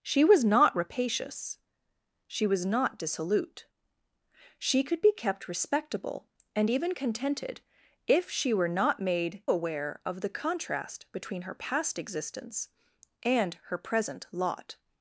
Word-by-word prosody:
She 285 - +4
was 360 - +9
not 215 0 +7
rapacious; 230 +7 -3 0.7
she 215 - 0
was 195 -2 +1
not 230 +7 +1
dissolute; 170 - -2 0.9
she 265 0 +3
could 330 +4 -2
be 425 - +8
kept 195 - -3
respectable 295 - -3 0.3
and 215 0 +3
even 315 +10 +1
contented 275 - -3 0.5
if 365 -7 +4
she 255 -5 +1
were 180 -5 +3
not 180 +3 +2
made 185 +1 -1
aware 160 -4 -1
of 185 0 -5
the 205 - -2
contrast 330 - -4
between 185 -4 -7
her - - -8
past 295 +5 -2
existence - - -6 0.5
and 230 -8 +2
her 175 - -4
present 225 +2 -2
lot. 180 -1 -4
215 Hz, 130 wpm, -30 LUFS, 180-285 Hz, 0.9 s, was